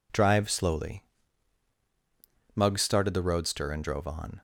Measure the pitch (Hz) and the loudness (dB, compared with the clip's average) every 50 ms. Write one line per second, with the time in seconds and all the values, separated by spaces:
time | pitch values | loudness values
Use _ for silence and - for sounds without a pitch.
0 | _ _ - - 104 98 104 104 107 - - - 95 87 80 78 - - 110 101 | _ _ 2 4 4 6 6 4 2 0 -2 0 0 0 0 0 -4 -8 -10 -14
1 | _ _ _ _ _ _ _ _ _ _ _ _ _ _ _ _ _ _ _ _ | _ _ _ _ _ _ _ _ _ _ _ _ _ _ _ _ _ _ _ _
2 | _ _ _ _ _ _ _ _ _ _ _ 107 101 104 101 95 - - - 101 | _ _ _ _ _ _ _ _ _ _ _ 2 2 2 2 0 0 2 2 2
3 | 98 101 90 92 87 90 85 85 82 - - - 73 71 76 78 76 - 71 73 | 2 2 0 0 0 2 0 0 0 -4 -4 -4 -4 -4 -4 -4 -4 -4 -4 -4
4 | - 73 71 78 80 - - 92 | -6 -8 -8 -8 -10 -10 -12 -14